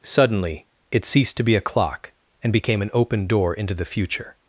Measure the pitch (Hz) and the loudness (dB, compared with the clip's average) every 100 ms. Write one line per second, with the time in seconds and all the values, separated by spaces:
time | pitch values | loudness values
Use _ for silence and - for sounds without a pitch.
0 | - - 127 107 87 78 _ _ _ 113 | 0 2 4 2 -2 -6 _ _ _ -2
1 | - 143 127 - 117 107 - - 82 - | 2 2 2 0 2 2 2 -2 -2 -4
2 | - _ _ _ 120 110 - 107 101 120 | -16 _ _ _ -2 0 0 0 0 0
3 | 117 110 95 110 90 92 101 87 - - | 0 -2 0 2 2 -2 -4 -4 -4 -4
4 | 92 - - - | -4 -6 -10 -18